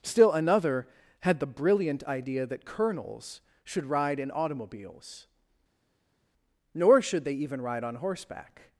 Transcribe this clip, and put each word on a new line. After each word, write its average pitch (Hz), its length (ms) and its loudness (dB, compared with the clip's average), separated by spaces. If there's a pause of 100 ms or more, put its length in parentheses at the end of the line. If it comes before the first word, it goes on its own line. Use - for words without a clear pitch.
Still 220 280 6
another 160 560 2 (340)
had 175 180 2
the 139 60 -2
brilliant 147 580 0
idea 131 420 -4
that 127 200 -10
colonels 156 760 -6 (220)
should 160 220 -6
ride 143 340 0
in 135 120 -6
automobiles, 113 960 -8 (1500)
nor 208 280 8
should 160 220 -2
they 143 80 -4
even 139 300 -6
ride 120 220 -4
on 120 120 -6
horseback. - 880 -10